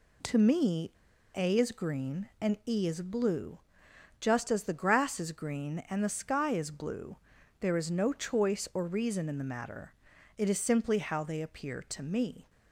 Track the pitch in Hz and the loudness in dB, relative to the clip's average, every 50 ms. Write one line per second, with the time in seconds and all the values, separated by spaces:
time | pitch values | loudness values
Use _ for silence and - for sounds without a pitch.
0 | _ _ _ _ - - - 226 208 220 294 359 311 196 170 160 165 - _ _ | _ _ _ _ -6 2 6 6 8 8 6 6 4 2 2 0 -4 -6 _ _
1 | _ _ _ _ _ _ - 185 185 180 190 226 247 240 - - 185 160 147 135 | _ _ _ _ _ _ -4 0 2 4 4 4 2 2 -2 -4 -4 -2 -2 -2
2 | 131 131 139 175 202 - _ _ 214 214 208 - _ 240 233 214 190 170 160 165 | -4 -4 -4 -6 -8 -10 _ _ -2 -2 -2 -2 _ -2 -2 0 0 0 -2 -4
3 | 175 185 202 240 240 220 170 135 90 85 - - _ _ _ - - - - - | -6 -6 -2 0 2 2 2 0 -4 -8 -12 -16 _ _ _ -20 -20 -20 -20 -20
4 | - - - _ - 220 220 240 - - 233 202 - - 165 147 - 190 214 247 | -20 -20 -16 _ 2 2 2 2 2 0 0 0 0 -4 -6 0 2 4 4 4
5 | 285 277 - - 170 165 160 - 156 151 147 143 143 147 151 175 - - 190 202 | 4 0 -2 -6 -6 -6 -6 -6 -6 -4 -4 -4 -4 -4 -6 -6 -6 -4 -2 0
6 | 208 208 - - - - 269 285 302 302 240 170 151 151 151 143 147 147 - 92 | 0 0 -2 -6 -4 -2 0 0 0 0 0 0 -2 -4 -8 -6 -6 -6 -6 -6
7 | - - - _ _ _ - - - _ _ _ - 185 170 170 160 160 170 175 | -8 -12 -14 _ _ _ -20 -20 -20 _ _ _ 0 2 2 2 0 0 0 0
8 | 196 262 285 - - - - 226 208 196 208 - - - _ 185 175 170 180 214 | 0 0 0 -4 -6 -2 2 2 4 4 2 -2 -4 -6 _ -4 -4 -2 -2 -2
9 | 233 240 208 190 160 156 143 139 135 135 123 120 117 107 104 - - - _ _ | 0 0 -2 -2 -2 -2 -2 -4 -4 -4 -6 -6 -8 -8 -10 -12 -14 -16 _ _
10 | _ - - - - - _ - 214 196 202 - - - 233 233 226 - 214 208 | _ -20 -20 -20 -20 -20 _ 0 2 2 2 2 4 4 4 4 4 2 0 0
11 | 156 - 165 156 156 151 160 156 156 156 - - - 143 127 120 - - - - | 2 -2 -2 -2 -2 -4 -4 -6 -6 -6 -10 -10 -8 -8 -8 -8 -8 -10 -10 -8
12 | 139 147 185 233 247 175 - 180 - _ _ _ _ _ | -4 -2 0 0 0 -2 -4 -12 -20 _ _ _ _ _